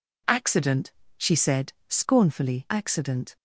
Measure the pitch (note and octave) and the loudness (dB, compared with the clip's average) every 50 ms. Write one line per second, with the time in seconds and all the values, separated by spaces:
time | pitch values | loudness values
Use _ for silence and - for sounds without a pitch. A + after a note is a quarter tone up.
0 | _ _ _ _ _ - A#3 B3 _ - - F3 C3+ C#3+ C3+ C3+ B2 - _ - | _ _ _ _ _ -2 -2 0 _ 0 0 0 2 2 0 0 -2 -6 _ -20
1 | - - - _ - - E3+ C#3+ - D#3 C3+ C3+ C3+ - _ _ _ _ - - | -20 -20 -14 _ -2 0 0 2 2 0 0 0 -2 -6 _ _ _ _ -4 -4
2 | - - C4+ B3 G#3 D#3+ - - C#3 B2+ B2 B2 - _ G#3+ G#3+ - - - E3+ | 0 2 4 4 4 4 2 0 -4 -2 -2 -4 -4 _ -6 -4 -4 -4 -4 -4
3 | D3 C#3+ C3 B2 A#2+ - - _ | -2 -2 -4 -4 -4 -8 -12 _